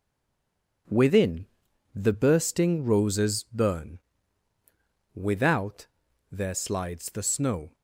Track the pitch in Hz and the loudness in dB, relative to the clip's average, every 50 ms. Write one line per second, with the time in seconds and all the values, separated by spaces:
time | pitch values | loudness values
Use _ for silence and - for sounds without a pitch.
0 | _ _ _ _ _ _ _ _ _ _ _ _ _ _ _ _ _ - 101 113 | _ _ _ _ _ _ _ _ _ _ _ _ _ _ _ _ _ -2 2 4
1 | 131 139 156 220 190 98 82 82 95 _ _ _ _ _ _ _ _ _ _ 104 | 4 6 6 4 4 2 -2 -6 -12 _ _ _ _ _ _ _ _ _ _ -2
2 | 98 113 101 104 131 135 156 165 - - - - 170 175 175 160 139 117 110 101 | 0 0 0 2 4 4 4 4 2 -2 0 0 0 2 0 0 2 2 2 4
3 | 107 104 95 104 104 107 107 107 - _ 117 110 113 104 90 82 73 71 82 90 | 2 2 2 0 0 0 0 -4 -8 _ -2 0 0 0 0 -2 -8 -12 -16 -18
4 | _ _ _ _ _ _ _ _ _ _ _ _ _ _ _ _ _ _ _ _ | _ _ _ _ _ _ _ _ _ _ _ _ _ _ _ _ _ _ _ _
5 | _ _ _ - 92 101 101 95 127 160 165 113 95 104 - - - _ _ _ | _ _ _ -6 -2 -2 0 2 2 2 2 0 -2 -6 -10 -16 -20 _ _ _
6 | _ _ _ _ _ _ - 95 98 92 92 - - - 101 92 90 87 87 85 | _ _ _ _ _ _ -8 -6 -6 -4 -4 -6 -4 -4 -4 -4 -4 -6 -8 -10
7 | - - _ 107 95 - - - 139 135 107 82 73 80 _ _ | -12 -10 _ -6 -4 -4 -2 0 0 -2 -2 -4 -6 -12 _ _